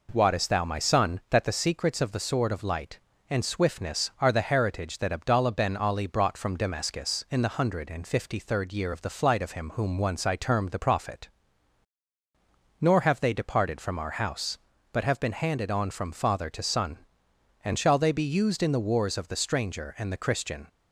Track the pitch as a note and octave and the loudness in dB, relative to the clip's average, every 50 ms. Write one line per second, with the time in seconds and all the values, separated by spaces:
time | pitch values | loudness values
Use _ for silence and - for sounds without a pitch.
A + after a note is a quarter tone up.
0 | _ - - A#2 G#2 F#2+ F2 E2+ - - A2 F2+ E2+ E2+ D#2 D#2 - - - C#3 | _ -2 4 6 6 6 6 2 0 2 2 2 2 0 -2 -2 0 4 4 4
1 | A2 E2 E2+ F#2+ _ _ - A#2+ - - - - - E3+ E3+ - - E3 - - | 4 4 0 -6 _ _ 2 4 4 2 -4 0 -2 -2 -2 0 -2 -2 0 0
2 | C#3 G#2 G2+ - - - C#3+ B2+ A#2+ G#2+ G#2 F2+ - G2 F2 D#2+ D2 - - - | -4 -2 -2 -6 -4 -2 0 0 0 0 -2 -2 -2 -2 -2 -4 -4 -10 -16 -20
3 | _ _ _ _ _ _ C#3+ B2 A#2 - - - F3 - - - B2 - - - | _ _ _ _ _ _ -2 0 0 -2 0 2 2 2 2 -2 -6 -4 -2 -2
4 | - - _ _ C#3 C3 A2 A2+ G#2+ - C#3+ C3+ A#2+ G#2 - - E2+ D#2+ - - | -4 -4 _ _ 2 4 4 2 2 2 2 2 2 0 -2 -4 -8 -8 -6 -4
5 | G2+ F#2 E2+ D#2+ _ - A#2+ B2 B2+ B2 G2+ - A2 G2 F#2+ G2+ G#2 G#2 G2+ G#2 | -2 -2 -2 -2 _ 2 2 4 4 2 0 0 0 0 0 0 0 0 0 0
6 | G2+ F2 - A2 G2 F#2 - - - G2+ F#2 F2 A2 F#2+ E2+ D2+ - - - - | -4 -2 0 2 2 2 0 -2 -4 -4 -2 0 -2 -2 -2 -4 -6 -6 -6 -6
7 | C2+ - - - - _ C#3 C3 A#2 G#2+ - - C3+ A#2 F#2 E2+ D2+ - E2+ D#2+ | -6 -4 -4 -6 -6 _ 0 0 0 0 0 0 -2 0 -2 -4 -8 -8 -8 -10
8 | F2 - - A#2+ - - - G2+ - - A#2 G2+ F#2+ F2+ G2+ G#2 F#2+ F2 E2+ - | -6 -2 -2 -2 -2 -2 -8 -10 -4 -2 -2 -2 -2 -2 -2 -2 -2 -2 -4 -4
9 | - F#2 - - - C#3 A#2+ G2+ F#2 - - E2+ E2 D#2+ - - A2 F#2+ F2+ F#2 | -6 -8 -4 2 2 2 4 2 0 -6 -6 -8 -8 -6 -4 -2 -2 0 0 0
10 | G2+ G2 F2+ - - G2+ F#2 - - - B2 A2 G2 F2+ - - - C3+ A2 - | 0 0 -2 0 0 -2 -2 0 0 2 2 2 2 -2 -4 -2 0 2 0 0
11 | - - - - - - _ _ _ _ _ _ _ _ _ _ _ _ _ _ | 0 -8 -14 -14 -18 -20 _ _ _ _ _ _ _ _ _ _ _ _ _ _
12 | _ _ _ _ _ _ _ _ _ _ _ _ _ _ _ _ D3 E3 F#3 F#3 | _ _ _ _ _ _ _ _ _ _ _ _ _ _ _ _ 4 6 6 6
13 | - D#3+ C#3+ - - B2 A2+ - G2+ - - A#2 G2+ F2 D2+ - - G2+ F#2 E2+ | 6 4 2 4 2 0 0 0 -4 0 2 2 2 2 -2 -6 -4 -4 -4 -4
14 | D#2 D#2 - - A2+ F#2+ - - - - - _ _ _ _ _ _ _ - A#2 | -4 -6 -4 -2 -4 -4 -2 -4 -6 -6 -6 _ _ _ _ _ _ _ -4 -2
15 | F#2+ C3 C#3 - - A#2 G#2 - D#3+ D#3+ D#3 B2 G#2+ F#2 G#2 G2+ G2+ F#2+ - - | 0 0 0 0 -2 -4 -2 -2 -2 -2 -2 -2 -2 -2 0 0 0 -2 -2 -4
16 | G2 F2 F2 - - A#2 G2+ F#2 E2+ D#2+ - - - - - A#2+ G2+ D#2+ D2 - | -6 -6 -4 0 2 2 2 2 -2 -6 -6 -6 -4 -2 0 0 -2 -2 -6 -12
17 | - _ _ _ _ _ _ _ _ _ _ _ - G#2 G2 - - E3+ C#3+ C#3 | -16 _ _ _ _ _ _ _ _ _ _ _ -4 -2 -2 2 4 4 4 6
18 | D#3 D#3+ D3+ D3 D3+ C#3+ D3 F#3+ G#3+ G#3+ F3+ - F3+ D#3 C#3+ B2+ G#2 G#2 A#2 A#2 | 4 2 2 0 -2 0 0 2 2 2 2 2 0 2 2 2 2 2 2 2
19 | G#2 G2 - - F2 - F#2 - - - - C3+ A2+ F#2 D#2+ E2 D2+ C#2+ - - | 2 0 -2 -4 -6 -6 -4 -4 -2 0 0 -2 -2 -2 -6 -8 -10 -10 -8 -6
20 | A2+ G2 F#2 - - - A#2 - - - D#2+ C#2+ C#2+ - _ _ _ _ | -4 -4 -4 -2 0 0 0 0 -2 -8 -8 -10 -10 -18 _ _ _ _